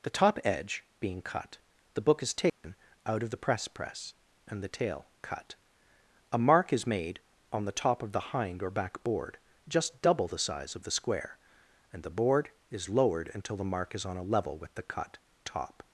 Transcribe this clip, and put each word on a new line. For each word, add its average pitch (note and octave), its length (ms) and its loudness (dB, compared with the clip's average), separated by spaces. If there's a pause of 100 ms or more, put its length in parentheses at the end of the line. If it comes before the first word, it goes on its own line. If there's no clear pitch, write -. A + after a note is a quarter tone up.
The - 60 -2
top G#3 340 6
edge F#2 400 0 (160)
being F#2 220 -4
cut, - 380 -8 (340)
the - 80 0
book D3 220 6
is B2 100 -2
taken - 420 0 (300)
out A2 160 2
of A2+ 80 -4
the A2+ 80 -4
press - 300 0
press - 480 -10 (320)
and G2+ 160 -6
the G2 40 -6
tail F#2 380 -4 (160)
cut. - 320 -10 (800)
A A#2+ 60 2
mark D3+ 340 6
is B2 140 0
made F2+ 320 -2 (340)
on G#2+ 120 -2
the G2 60 -2
top B2 300 2
of A2 100 -6
the - 200 -2
hind F#2+ 320 -2
or F#2 80 -4
back G2 320 -4
board G#2+ 340 -2 (300)
just - 340 0
double E3+ 260 4
the E2+ 120 -6
size C#2+ 360 -4
of - 80 -10
the - 80 -6
square, - 460 -2 (560)
and F2 80 -10
the E2+ 80 -8
board B2 400 2 (220)
is F#2 180 -8
lowered G2+ 460 4
until G#2 220 -6
the G2 60 -4
mark F#2 300 -2
is F#2+ 100 -6
on F#2 140 -6
a F2+ 60 -6
level F#2 340 0
with E2 180 -14
the - 80 -8
cut - 360 -8 (260)
top. - 380 -8 (120)